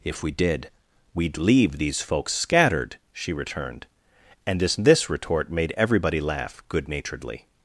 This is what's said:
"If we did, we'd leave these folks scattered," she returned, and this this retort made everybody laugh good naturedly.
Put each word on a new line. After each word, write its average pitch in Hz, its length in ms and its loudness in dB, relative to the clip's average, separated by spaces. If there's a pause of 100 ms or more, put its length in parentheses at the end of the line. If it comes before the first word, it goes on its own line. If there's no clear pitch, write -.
"If 85 200 -6
we 78 100 -2
did, 78 380 0 (440)
we'd 85 220 -2
leave 90 420 4
these 73 220 -4
folks - 320 -4
scattered," 110 640 0 (180)
she - 200 -6
returned, 67 540 -8 (580)
and 92 140 0
this 90 160 2
this 139 340 4
retort 78 420 -2
made 82 240 -2
everybody 87 460 2
laugh 73 480 -6
good 73 180 -2
naturedly. 64 600 -8 (180)